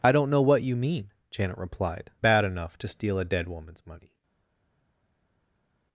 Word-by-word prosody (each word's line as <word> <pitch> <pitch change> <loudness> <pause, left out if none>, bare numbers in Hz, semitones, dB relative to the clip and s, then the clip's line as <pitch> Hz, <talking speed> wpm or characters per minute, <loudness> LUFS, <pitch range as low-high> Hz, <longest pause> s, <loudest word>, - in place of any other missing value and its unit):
"I 125 - +8
don't 145 0 +3
know 140 -1 +4
what 140 -2 +5
you 130 -1 -1
mean," 120 -5 -3 0.2
Janet 95 -3 -4
replied, 90 -1 -6
"bad 110 -2 +6
enough 90 -2 -6
to 105 - -8
steal 100 +1 -3
a 95 - -2
dead 90 -1 -2
woman's 85 -1 -15
money." - - -21
100 Hz, 160 wpm, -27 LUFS, 90-125 Hz, 0.2 s, I